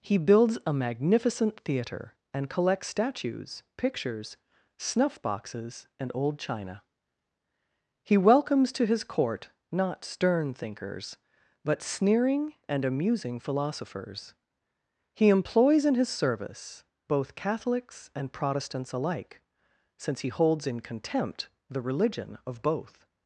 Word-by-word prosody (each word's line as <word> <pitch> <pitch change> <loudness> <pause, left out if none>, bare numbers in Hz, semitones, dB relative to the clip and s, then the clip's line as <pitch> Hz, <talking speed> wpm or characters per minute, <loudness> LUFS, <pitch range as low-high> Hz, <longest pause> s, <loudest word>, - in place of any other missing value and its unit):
He 205 - +3
builds 215 +7 +7
a 160 - 0
magnificent 210 - +1
theatre, 125 -5 -5 0.2
and 140 0 -4
collects 185 +3 +1
statues, 250 +5 -4
pictures, 120 - -4 0.4
snuff 270 +4 0
boxes, 115 +3 -7
and 130 -2 -6
old 145 +3 -1
china. 100 -2 -7 1.2
He 205 - +4
welcomes 260 +5 +7
to 245 - +2
his 225 0 +1
court, 115 -4 -2 0.2
not 185 +1 -2
stern 165 -7 +1
thinkers, 105 -5 -9 0.5
but 150 - 0
sneering 260 +9 +2
and 140 -2 -1
amusing 135 - -1
philosophers. 145 +3 -6 0.8
He 215 - +5
employs 235 +10 +6
in 290 -3 +4
his 255 0 +3
service 120 - -4 0.2
both 140 -2 -1
Catholics 245 +5 -3
and 135 -1 -6
Protestants 140 -3 -4
alike, 125 - -4 0.6
since 140 -4 -5
he 135 - -3
holds 160 +1 +2
in 120 -3 -3
contempt 115 -1 -5 0.2
the 135 0 -4
religion 145 - -1
of 125 -2 -9
both. 155 +4 -3
150 Hz, 120 wpm, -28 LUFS, -, 1.2 s, builds